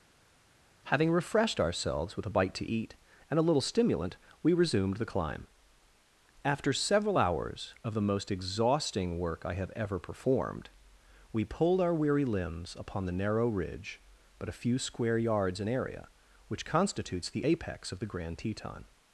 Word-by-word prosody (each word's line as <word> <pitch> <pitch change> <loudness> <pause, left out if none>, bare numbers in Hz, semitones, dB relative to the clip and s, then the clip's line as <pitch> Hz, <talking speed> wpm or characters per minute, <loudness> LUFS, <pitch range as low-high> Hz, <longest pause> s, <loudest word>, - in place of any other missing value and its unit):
Having 160 +1 +4
refreshed 220 +6 +3
ourselves 85 +1 0
with - - -7
a - - -4
bite - - +3
to - - -5
eat 115 -1 -3 0.3
and 155 - +2
a - - +7
little 160 -5 +5
stimulant, 230 -2 +1 0.2
we 160 +2 +6
resumed 105 - +3
the - - -2
climb. - - -4 1.0
After 140 -1 +1
several 205 0 +4
hours 90 - 0
of 115 -2 -4
the 110 - 0
most 100 0 0
exhausting 95 - +1
work 85 -2 -4
I 90 - -3
have 95 -2 -5
ever 105 -5 -4
performed 130 +6 -2 0.6
we 110 -1 0
pulled 175 - +3
our 170 -1 +3
weary 145 -3 +3
limbs 90 -5 -4
upon 95 -2 -6
the 90 - -4
narrow 105 +5 +2
ridge, 95 -8 -5 0.4
but - - -7
a - - -13
few 120 +1 +1
square 115 -3 0
yards 105 -5 +1
in 100 - -2
area, 130 +2 -3 0.4
which - - -5
constitutes 90 -2 0
the - - -3
apex - - -1
of 95 - -9
the - - -4
Grand 85 -5 -7
Teton. 110 +2 -8
110 Hz, 165 wpm, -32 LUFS, 95-145 Hz, 1.0 s, a